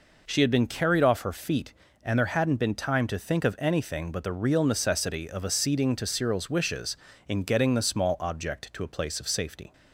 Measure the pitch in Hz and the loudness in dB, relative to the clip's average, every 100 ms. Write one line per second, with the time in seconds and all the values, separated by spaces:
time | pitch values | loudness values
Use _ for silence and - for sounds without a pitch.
0 | _ _ - - 139 123 113 - 160 170 | _ _ -4 2 4 4 2 0 2 6
1 | 139 117 98 - - 143 - _ - _ | 6 4 -2 -6 -2 -2 -4 _ -20 _
2 | - 117 117 170 165 127 117 104 - 135 | 0 2 2 2 2 2 0 0 0 0
3 | 117 98 - 165 135 - 151 170 - 78 | 0 -2 0 0 0 0 0 0 -2 -6
4 | 82 87 92 90 120 160 147 107 - 87 | -4 -4 -4 -2 2 4 2 2 0 0
5 | 90 82 82 95 92 - 143 139 135 123 | -2 -4 -6 -6 -2 -2 0 2 0 0
6 | 101 - 120 98 - 165 - 64 - - | -2 -2 0 0 -2 -2 -2 -4 -6 -10
7 | - - - 101 90 113 131 120 - 104 | -14 -20 -4 -2 2 2 4 2 0 0
8 | 90 - 85 82 82 76 - - - - | 0 0 -4 -4 -6 -6 -10 -8 -8 -4
9 | 78 - - - 80 - - _ _ | -6 -4 -4 -4 -4 -8 -18 _ _